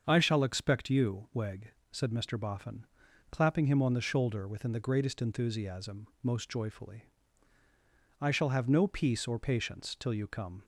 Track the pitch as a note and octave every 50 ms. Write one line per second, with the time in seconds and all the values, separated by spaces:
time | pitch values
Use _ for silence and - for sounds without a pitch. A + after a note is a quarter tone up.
0 | _ - D#3 E3+ D#3 - D#3+ D3 C3+ A#2+ - - - - C3+ A#2+ - - C3+ C3+
1 | B2+ G#2 F#2+ F#2+ A2 _ _ A#2+ A2 G2+ F#2+ G2 G#2+ - _ _ _ _ - -
2 | C#3 A#2+ A2+ A#2 A2 - - A2 A2+ G#2 G2+ G2 - A2 G#2 A2 - _ _ _
3 | - _ _ _ _ _ - - D#3+ D#3+ - E3+ D3+ C3+ C#3+ C#3 C3 B2+ B2 B2
4 | A#2 - - C#3 B2+ A#2+ G#2+ G#2 F#2+ G2 G#2+ G#2+ - B2 A2+ A#2 G#2+ C3 C3 C3+
5 | C3+ C3 - - B2 A2+ G#2 - A#2+ A#2 G#2+ A2 G#2 F#2+ F#2 F#2 F#2+ A2 G2 G2+
6 | A2 - _ _ - B2 B2 A2+ - - - A#2+ A2 A2 - - - F#2+ G2 A2+
7 | - _ _ _ _ _ _ _ _ _ _ _ _ _ _ _ _ _ _ _
8 | _ _ _ _ C#3+ C#3+ C#3 - D#3+ C3+ C3 C3 A#2+ B2 C#3 D#3+ G3 G3 - -
9 | D#3+ C3+ A#2 - - B2 A#2 A2+ - - B2+ A2+ - - - - - - - _
10 | - B2+ A2+ G#2+ G#2 - - - G2+ F2 F2+ G2+ -